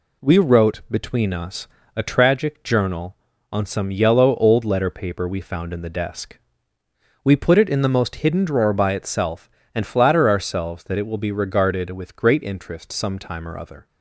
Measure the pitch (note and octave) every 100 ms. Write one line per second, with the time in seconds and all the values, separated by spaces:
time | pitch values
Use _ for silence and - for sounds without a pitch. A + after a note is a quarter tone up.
0 | _ _ C3 F#3 D#3+ A#2+ G#2+ - - A2+
1 | - A#2+ G#2 F2+ E2+ - - _ _ -
2 | - - B2+ C3+ D3+ _ - A2+ F#2+ E2+
3 | F2+ - _ _ _ G#2 G#2 - G2 G2
4 | A2 A#2+ C3 B2 A2 A#2 A#2 F#2+ F#2+ -
5 | F2+ E2+ F2+ F#2+ - F2 E2+ E2+ E2 E2+
6 | F2 - - - _ _ _ _ _ _
7 | _ _ C3+ C#3+ - F3+ G#3 C#3 C3+ B2+
8 | A#2+ - D#3 E3+ F#3 C3+ G#2+ G2 G2 G2
9 | - - F2 E2+ _ _ _ A2+ G#2 B2
10 | B2+ E3 B2 G2+ - F#2 E2+ E2+ - F#2+
11 | G#2 G#2+ G#2 G2+ G2 G2+ F#2+ F#2 F2+ F#2
12 | F2+ - A#2 A2+ G2+ F#2+ - E2 - -
13 | G#2 F#2+ - E2+ E2 E2 E2 C#2+ _ _